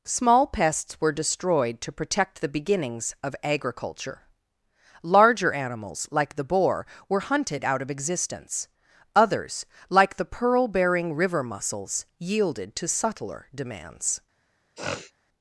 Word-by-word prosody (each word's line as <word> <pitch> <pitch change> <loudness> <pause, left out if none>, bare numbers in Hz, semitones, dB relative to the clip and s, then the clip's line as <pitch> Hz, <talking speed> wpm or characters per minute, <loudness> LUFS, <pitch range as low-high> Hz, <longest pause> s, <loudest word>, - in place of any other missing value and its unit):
Small 250 +3 +5
pests 160 - -1
were 155 0 +2
destroyed 155 -6 0
to - - -7
protect 190 +6 -2
the 160 - -2
beginnings 150 - -2
of 140 0 -6
agriculture; 135 -5 -4 0.8
larger 200 +2 +7
animals 120 -8 -6
like 150 0 -1
the 145 - -3
boar 180 +6 +1 0.2
were 195 +4 -1
hunted 275 - -1
out 135 0 0
of 135 - -8
existence; 165 +5 -3 0.5
others, - - +3 0.2
like 195 +1 +6
the 185 - -3
pearl 245 +7 +2
bearing 180 -4 +1
river 170 -1 0
mussels, 100 -3 -4
yielded 190 -2 -2
to 175 - -4
subtler 215 +7 -2
demands. 135 -2 -4
165 Hz, 120 wpm, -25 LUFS, 140-195 Hz, 0.8 s, larger